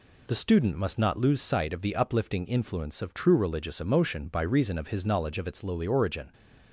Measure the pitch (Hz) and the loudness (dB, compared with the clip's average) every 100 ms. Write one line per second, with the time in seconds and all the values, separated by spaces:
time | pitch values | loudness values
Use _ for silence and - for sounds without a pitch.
0 | - - - 117 - 220 113 78 95 - | -20 -20 -2 -2 4 4 4 0 -2 2
1 | 107 92 127 143 - 113 78 87 104 92 | 0 2 2 2 2 2 0 -2 -2 -2
2 | - 113 - 95 90 123 113 90 76 - | 0 0 0 -4 0 -2 -2 -4 -4 -6
3 | 90 - 175 160 92 78 80 - 82 147 | -6 0 4 4 2 -2 -4 -4 0 0
4 | 165 80 78 85 82 139 113 85 76 101 | 0 -4 -4 -2 2 2 2 -2 -4 -4
5 | 95 98 78 80 87 - 98 87 85 135 | 0 0 -2 -4 -6 -6 -6 -4 0 0
6 | 98 80 69 - - - - | 0 -2 -12 -20 -20 -20 -20